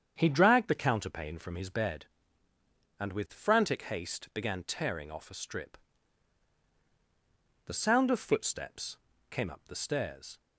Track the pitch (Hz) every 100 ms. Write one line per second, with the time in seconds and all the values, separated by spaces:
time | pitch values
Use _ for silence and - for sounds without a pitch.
0 | _ - 165 139 196 247 - 156 143 110
1 | 95 - 78 82 - 87 92 113 107 78
2 | - _ _ _ _ _ _ _ _ _
3 | 101 98 101 - - 220 214 131 - 98
4 | 90 - - - 107 92 - - 147 85
5 | 73 78 - - - 98 76 - _ _
6 | _ _ _ _ _ _ _ _ _ _
7 | _ _ _ _ _ _ - - 214 247
8 | 262 131 - - - - 69 - - -
9 | _ _ _ - 95 69 - - - 147
10 | 92 67 - - _